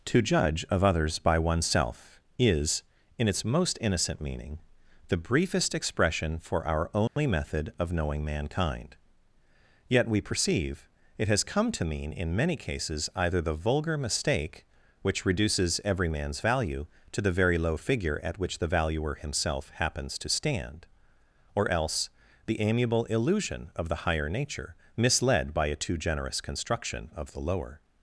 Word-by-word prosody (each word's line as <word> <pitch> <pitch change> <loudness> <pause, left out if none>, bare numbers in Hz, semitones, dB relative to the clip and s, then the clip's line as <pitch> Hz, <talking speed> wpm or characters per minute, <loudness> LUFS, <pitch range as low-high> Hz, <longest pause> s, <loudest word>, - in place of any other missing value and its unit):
To - - +5
judge 80 +2 +2
of 100 -1 +2
others 80 -5 +3
by 80 -1 +4
oneself 85 0 0 0.2
is 75 +1 +3 0.3
in - - +3
its - - 0
most 165 +10 +2
innocent 95 -6 +1
meaning 70 +1 -9 0.5
the - - +2
briefest 165 - +2
expression 85 - +1
for 80 -1 -4
our 80 +1 0
only 120 +8 +1
method 75 - -2
of 85 0 -2
knowing 75 -2 -2
mankind; 75 -3 -4 0.9
yet, 120 -2 +4
we 105 -2 +3
perceive, 70 -7 0 0.3
it 110 - -1
has 105 -2 +5
come 210 +3 +1
to - - -2
mean 75 -1 -5
in 80 +2 -4
many 170 - +2
cases 75 - -3
either 90 -1 +1
the 80 -1 -2
vulgar 145 - 0
mistake 115 - 0 0.4
which 95 -1 -1
reduces 95 -2 +3
every 95 -4 +1
man's 75 -2 -4
value 70 0 0 0.2
to - - -3
the 100 -3 +2
very 90 -2 +4
low 80 -1 0
figure 90 - -1
at - - -5
which - - -3
the - - -1
valuer 80 -3 0
himself 70 -2 -2
happens 70 - -3
to - - -9
stand; 70 +8 -1 0.7
or 100 -1 +2
else, 80 -3 +1 0.4
the 110 0 -2
amiable 115 +2 +2
illusion 115 - 0
of 85 -2 -4
the 85 +1 -4
higher 75 -4 +1
nature 135 - -5 0.2
misled 125 - +4
by 80 -2 +1
a 75 - -2
too 85 +2 -3
generous 75 -4 -2
construction - - -4
of - - -10
the - - -9
lower. - - -4
85 Hz, 155 wpm, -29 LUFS, 75-110 Hz, 0.9 s, To